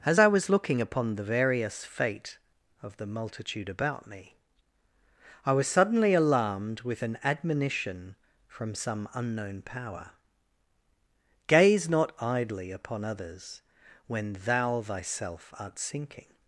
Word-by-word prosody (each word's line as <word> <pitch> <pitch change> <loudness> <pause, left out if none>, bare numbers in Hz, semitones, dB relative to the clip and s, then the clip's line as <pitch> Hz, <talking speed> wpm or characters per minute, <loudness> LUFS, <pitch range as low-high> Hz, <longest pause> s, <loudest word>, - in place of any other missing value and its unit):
As 160 +7 +4
I 215 -1 +11
was 195 -2 +3
looking 175 -10 +3
upon 115 -2 -2
the 105 - -6
various 120 -1 +1
fate - - -4 0.4
of 100 0 -14
the 105 - -8
multitude 105 -1 -7
about 140 +9 -3
me, 95 -2 -18 1.1
I 135 - +3
was 135 0 +3
suddenly 205 +4 +5
alarmed 110 - +2
with 120 -1 -5
an 115 0 -4
admonition 140 - -2 0.3
from 110 -2 -9
some 105 -1 -5
unknown 110 -6 -6
Power, 120 0 -11 1.4
"Gaze 185 +2 +8
not 160 -1 +2
idly 115 -6 -3
upon 105 +3 -9
others 95 -4 -9 0.5
when 105 -3 -5
"thou 120 0 +2
thyself 90 -4 -7
art - - -11
sinking. 145 0 -8
115 Hz, 125 wpm, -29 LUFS, 105-145 Hz, 1.4 s, I